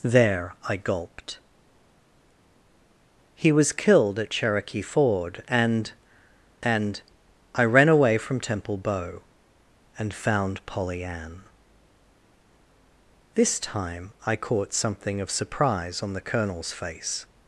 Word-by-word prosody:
There 110 -8 +4
I - - -1
gulped. - - -6 1.9
"He 160 - +4
was 150 -1 +5
killed 145 - +5
at 110 -2 -4
Cherokee 105 -2 -1
Ford, 95 - 0
and 115 -2 +1 0.7
and 105 -4 0 0.5
I 120 - +4
ran 135 +6 +8
away 140 -8 +6
from 125 +4 -4
Temple 105 -2 -4
Bow, 95 -3 -5 0.7
and 105 -2 -5
found 100 -2 -2
Polly 90 -2 -6
Ann." 85 0 -11 1.9
This 235 0 +4
time 90 0 -7
I 110 0 0
caught 100 -2 -3
something 100 -2 -2
of 95 - -6
surprise 90 +1 -1
on 105 -3 -6
the 95 - -7
Colonel's 100 -6 -3
face. - - -6
105 Hz, 110 wpm, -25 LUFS, 95-120 Hz, 1.9 s, ran